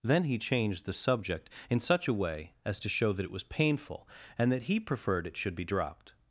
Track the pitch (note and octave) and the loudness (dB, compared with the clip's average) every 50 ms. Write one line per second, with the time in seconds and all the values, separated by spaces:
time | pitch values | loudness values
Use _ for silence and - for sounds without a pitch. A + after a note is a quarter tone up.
0 | - A2+ C#3+ F3 F3+ C#3+ B2+ G#2+ - - C3 B2 A2+ G#2+ F#2+ F2 - - F2+ - | 4 4 4 4 4 2 0 0 0 2 2 2 2 2 0 -2 -4 -6 -4 0
1 | - C3+ B2+ A2+ F#2+ G2 E2+ D#2 - - - - - - B2 A#2+ - - F3+ F3 | 2 2 2 2 0 -4 -4 -4 -6 -14 -20 -20 -4 0 0 0 4 2 2 2
2 | - D3 A#2 G2+ F#2+ E2+ D#2 D#2 D#2 - _ _ _ G#2 G2 - - G#2 - - | 2 0 0 2 0 -2 -2 -6 -8 -12 _ _ _ -4 -4 -2 -4 -2 0 2
3 | A#2 G#2+ G2 F#2+ F#2+ F2+ G2 F#2+ - _ - - D#3 D3+ D3 C#3 - - - - | 2 2 2 0 -4 -4 -6 -10 -10 _ -2 0 2 2 2 0 -4 -10 -12 -12
4 | - - - - - - - - A#2+ B2 B2+ B2+ A2+ C3 G3+ A3+ A3 - C#3+ A2+ | -12 -16 -20 -20 -20 -12 -2 2 2 4 2 2 0 0 -2 -2 0 -4 -6 -2
5 | - - F#2+ F2 E2 E2+ D#2 - - G2+ E2+ F2 F2+ E2+ G2 F#2+ D#2+ D2 D#2 - | 0 0 0 0 0 -4 -8 -4 -4 -4 -4 -4 -4 -2 0 0 0 -2 -6 -14
6 | _ - - _ _ _ | _ -20 -20 _ _ _